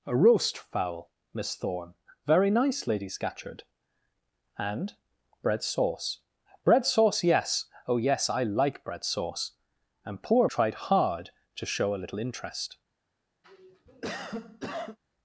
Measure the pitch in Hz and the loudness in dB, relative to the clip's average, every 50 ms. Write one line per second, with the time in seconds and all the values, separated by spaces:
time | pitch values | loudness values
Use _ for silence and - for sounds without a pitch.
0 | _ - 123 127 170 226 240 170 - - - - - _ - 104 92 87 87 82 | _ 0 2 6 6 6 6 6 2 -2 -6 -8 -16 _ -4 -2 -2 -2 -4 -6
1 | - _ _ _ _ _ _ 113 101 - - - - 101 90 90 87 87 - _ | -10 _ _ _ _ _ _ -6 -6 -6 -6 -4 -4 -4 -2 -4 -6 -10 -16 _
2 | _ - - _ _ - 151 180 196 202 208 233 262 285 254 - - - 110 101 | _ -20 -20 _ _ 4 4 4 6 4 4 4 2 2 0 -2 -2 -2 -2 0
3 | 98 92 - - - 92 - - - - - - - _ _ _ _ _ _ _ | -2 -6 -6 -6 -6 -6 -6 -8 -12 -12 -12 -14 -18 _ _ _ _ _ _ _
4 | _ _ _ _ _ _ _ _ _ _ _ - 101 104 104 120 180 208 - _ | _ _ _ _ _ _ _ _ _ _ _ -6 -4 -4 -4 -4 -6 -8 -8 _
5 | _ _ _ _ _ _ _ _ - 110 107 110 - - - - 123 90 - - | _ _ _ _ _ _ _ _ 0 0 0 0 -2 -4 0 0 0 0 0 -4
6 | - - - - _ _ _ _ _ _ - _ _ 165 214 262 - - - 220 | -8 -8 -10 -10 _ _ _ _ _ _ -20 _ _ 4 4 6 4 2 4 4
7 | 220 214 - - - 170 160 117 - - - - - _ _ - _ - 123 123 | 4 4 4 2 2 4 4 4 2 0 -6 -6 -6 _ _ -12 _ 0 0 2
8 | 113 135 139 - - - 107 123 127 107 101 117 139 147 - - _ - 90 85 | 4 2 2 2 0 -2 0 0 0 0 2 2 2 0 0 -4 _ -8 -8 -6
9 | - - - 104 90 82 85 - - - _ _ _ _ _ _ _ _ _ _ | -6 -4 -2 -2 -4 -4 -4 -6 -8 -8 _ _ _ _ _ _ _ _ _ _
10 | _ 110 101 - - - 226 247 226 147 - - 113 110 - - - - 196 190 | _ -10 -10 -10 -2 2 4 4 4 4 2 2 0 0 0 -6 0 2 2 4
11 | 139 101 85 82 92 - _ _ _ _ _ - - - - - 107 101 101 95 | 4 2 -2 -4 -8 -14 _ _ _ _ _ -10 -8 -8 -2 0 0 0 0 -4
12 | 92 - - 104 117 127 117 - - 87 - - - - - _ _ _ _ _ | -6 -6 -6 -6 -6 -6 -6 -8 -10 -10 -8 -10 -10 -10 -12 _ _ _ _ _
13 | _ _ _ _ _ _ _ _ _ - - _ 370 - - _ _ - - - | _ _ _ _ _ _ _ _ _ -20 -20 _ -20 -20 -20 _ _ -20 -16 -10
14 | - - - - - - - 226 - - - - - - - - - 214 214 _ | -10 -8 -8 -8 -10 -8 -10 -10 -10 -12 -14 -12 -10 -8 -6 -6 -8 -8 -12 _
15 | _ _ _ _ | _ _ _ _